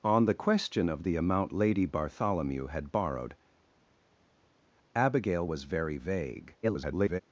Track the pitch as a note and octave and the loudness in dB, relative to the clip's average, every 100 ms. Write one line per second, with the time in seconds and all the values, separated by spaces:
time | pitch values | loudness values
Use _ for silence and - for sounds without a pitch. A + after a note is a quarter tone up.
0 | A2 A2 A2 G2+ - G#3+ - - F2 D2 | 4 4 4 4 2 2 0 0 0 0
1 | E2+ E2 F2 F#2+ F#2+ E2+ G#2+ G2 F#2 D#2 | 0 0 2 2 0 2 2 2 0 0
2 | D2+ - G#2+ F2+ C#2+ C2+ C2+ D#2 D2 G#2+ | -4 -2 -2 0 -2 -4 -6 -8 -4 -2
3 | F2 C2 B1 - _ _ _ _ _ _ | -2 -4 -8 -12 _ _ _ _ _ _
4 | _ _ _ _ _ _ _ _ _ A#2 | _ _ _ _ _ _ _ _ _ 0
5 | C3+ C3 G#2 F2 F2 D#2 C#2 E2 D#2+ D2 | 2 2 2 0 0 -4 -4 -2 -2 -4
6 | D2 F#2+ C#2 - - - A2+ D#2+ C#2+ D#2 | -4 -4 -4 -8 -16 -4 -2 -2 -4 0
7 | G2+ F#2 _ | 0 0 _